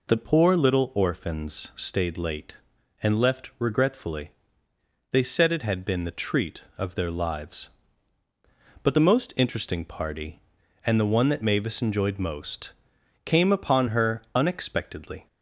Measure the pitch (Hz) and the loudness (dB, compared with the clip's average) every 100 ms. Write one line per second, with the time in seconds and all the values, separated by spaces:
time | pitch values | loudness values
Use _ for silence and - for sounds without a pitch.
0 | - 113 - 160 175 185 135 135 127 101 | 0 0 2 4 4 4 4 2 0 0
1 | 92 85 87 80 78 - - - - 101 | 0 0 -6 -6 -4 -6 -6 -6 -4 -2
2 | 87 85 85 78 - - _ _ _ _ | -2 -2 -6 -6 -10 -20 _ _ _ _
3 | 107 107 123 131 - _ 117 107 135 - | 0 2 2 0 -12 _ -2 0 0 -2
4 | - 78 73 _ _ _ _ _ _ _ | -8 -6 -8 _ _ _ _ _ _ _
5 | _ 135 127 - 165 165 110 92 92 90 | _ 0 2 2 2 2 -2 -4 -2 -2
6 | 85 - - 143 85 - - - 95 - | -4 -6 -2 0 0 -6 -18 -6 -6 -2
7 | 87 85 85 78 76 - - _ _ _ | -4 -2 -2 -4 -8 -10 -12 _ _ _
8 | _ _ _ _ _ _ _ - 143 143 | _ _ _ _ _ _ _ -2 0 4
9 | 160 240 - - 123 113 - 85 80 - | 4 4 2 0 0 0 -4 -4 -6 -6
10 | 78 76 78 80 _ _ _ _ - 113 | -6 -6 -10 -12 _ _ _ _ 0 2
11 | 104 113 131 147 107 104 110 - 113 101 | 2 2 2 2 0 0 0 -2 -2 0
12 | 98 98 87 76 - - - _ _ _ | -2 -2 -4 -4 -10 -12 -14 _ _ _
13 | _ _ - 165 185 196 - 131 127 117 | _ _ 0 2 4 2 2 2 2 0
14 | 113 113 _ 123 156 180 - - - 82 | 0 -2 _ 0 0 -2 -4 -4 -6 -14
15 | 78 82 _ _ | -12 -14 _ _